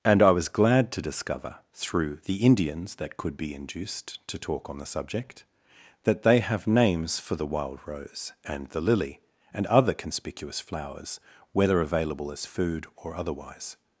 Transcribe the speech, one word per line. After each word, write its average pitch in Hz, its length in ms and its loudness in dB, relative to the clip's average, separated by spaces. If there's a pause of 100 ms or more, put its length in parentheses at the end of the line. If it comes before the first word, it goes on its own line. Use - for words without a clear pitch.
And 104 200 6
I 98 80 10
was 87 180 2
glad 117 440 4
to 95 80 -4
discover, 69 560 -6 (180)
through 78 480 -2
the 95 140 -4
Indians 95 580 4
that - 220 -8
could 76 200 -6
be 76 160 -6
induced - 760 -12
to - 100 -10
talk 73 280 -6
on 71 120 -10
the 71 60 -12
subject, - 600 -8 (600)
that 110 180 2
they 120 160 8
have 104 260 -2
names 104 540 2
for - 160 -6
the 78 100 -4
wild 73 400 -6
rose - 480 -12 (100)
and 69 260 -8
the 82 120 -4
lily, 87 380 0 (340)
and 95 140 -4
other 110 260 6
conspicuous - 680 -10
flowers, 73 600 -10 (320)
whether 95 300 4
available 76 500 -2
as - 160 -10
food 82 480 -4
or 82 180 -10
otherwise. 73 640 -10 (240)